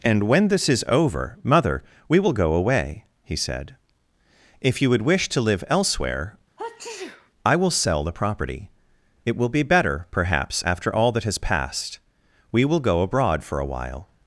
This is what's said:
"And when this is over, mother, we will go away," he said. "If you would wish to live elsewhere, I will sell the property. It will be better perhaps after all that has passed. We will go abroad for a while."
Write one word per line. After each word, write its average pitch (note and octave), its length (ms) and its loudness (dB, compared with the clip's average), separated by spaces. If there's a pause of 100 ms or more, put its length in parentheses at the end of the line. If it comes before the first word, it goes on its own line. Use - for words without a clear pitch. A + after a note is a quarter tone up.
"And G#2+ 200 4
when D#3 240 4
this - 200 0
is B2+ 200 2
over, F#2 560 0
mother, A#2+ 400 2 (240)
we E3+ 140 4
will F#3+ 120 2
go E2 220 2
away," F2+ 500 0 (200)
he D#2+ 120 -6
said. C2+ 400 -8 (840)
"If B2+ 220 0
you C3 80 4
would A#2 120 4
wish F3 280 0
to - 100 0
live G#2+ 280 0
elsewhere, D2 680 -2 (1080)
I G#3+ 120 2
will F3+ 160 2
sell D2+ 320 0
the E2+ 80 -4
property. G2+ 580 -6 (540)
It A#2 120 0
will A#2+ 120 0
be D3 140 0
better A#2+ 480 0
perhaps F2 540 -2
after F2+ 300 -2
all A2+ 180 2
that A2+ 120 -2
has G#2 140 -2
passed. - 600 -4 (540)
We A#2+ 120 4
will D#3 160 2
go F#2 220 2
abroad F#2+ 420 0
for - 140 -6
a C#2 80 -2
while." B1+ 420 -8 (180)